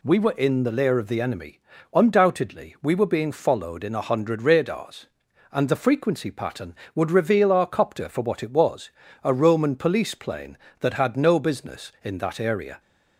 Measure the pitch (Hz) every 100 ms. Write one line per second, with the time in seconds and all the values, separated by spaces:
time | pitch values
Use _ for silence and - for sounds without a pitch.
0 | 120 202 208 - 135 131 120 113 135 127
1 | 104 117 123 101 76 _ _ - _ 170
2 | 226 202 185 - 123 - 139 - 143 180
3 | 196 165 156 - - 123 85 85 104 110
4 | - 117 107 110 127 165 156 76 - -
5 | - _ _ _ _ 143 139 151 247 294
6 | - 147 104 - 98 - 90 - - -
7 | 160 185 160 208 202 185 175 - 196 -
8 | 82 - 117 101 104 139 151 - - _
9 | - - 143 131 165 160 151 131 165 214
10 | 208 - - 76 69 69 - _ 127 107
11 | 131 117 156 170 143 131 82 - - _
12 | 107 92 95 - 113 104 69 67 _ _
13 | _